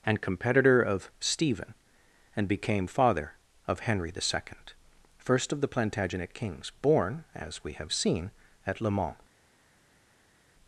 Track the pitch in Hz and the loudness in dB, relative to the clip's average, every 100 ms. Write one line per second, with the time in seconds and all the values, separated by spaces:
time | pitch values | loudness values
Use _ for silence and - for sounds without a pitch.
0 | - 107 - 92 120 131 131 127 104 98 | 2 0 0 -2 2 6 8 6 4 0
1 | - - - - 160 110 - - _ _ | -4 -8 -4 0 0 -2 -6 -18 _ _
2 | _ _ _ - 98 98 - 104 92 - | _ _ _ -4 0 0 0 0 0 4
3 | 123 85 76 - _ _ - 90 117 101 | 4 4 -4 -14 _ _ -4 -2 0 -2
4 | 82 95 - 80 - - - - - - | -2 -4 -4 -4 -6 -20 -20 -20 -20 -20
5 | - _ - 175 - 147 139 - 107 107 | -20 _ 0 0 2 -2 -2 0 -2 0
6 | 92 92 87 - 107 69 - - 139 151 | -2 -4 -8 -8 -8 -8 -14 -2 4 4
7 | 90 156 - - 82 - 76 - - - | 2 -4 -12 -12 -12 -10 -12 -10 -6 -2
8 | - 98 85 - - _ - 95 110 101 | 0 0 -4 -12 -20 _ -8 -2 -2 0
9 | 82 - _ _ _ _ _ _ _ _ | -2 -6 _ _ _ _ _ _ _ _
10 | _ _ _ _ _ _ | _ _ _ _ _ _